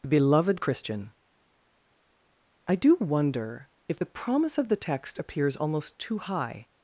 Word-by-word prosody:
Beloved 155 Hz, +7 st, +5 dB
Christian! 110 Hz, -6 st, -3 dB, 1.6 s
I 185 Hz, -, +4 dB
do 295 Hz, -, +7 dB
wonder 140 Hz, -, -1 dB, 0.2 s
if 170 Hz, +1 st, -4 dB
the 180 Hz, -, -2 dB
promise 295 Hz, -, -1 dB
of 280 Hz, -, +1 dB
the 215 Hz, -, +3 dB
text 140 Hz, -7 st, -5 dB
appears 145 Hz, -2 st, -1 dB
almost 150 Hz, 0 st, -3 dB
too 220 Hz, -2 st, -4 dB
high. 175 Hz, -, -5 dB
150 Hz, 130 wpm, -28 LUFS, 135-195 Hz, 1.6 s, do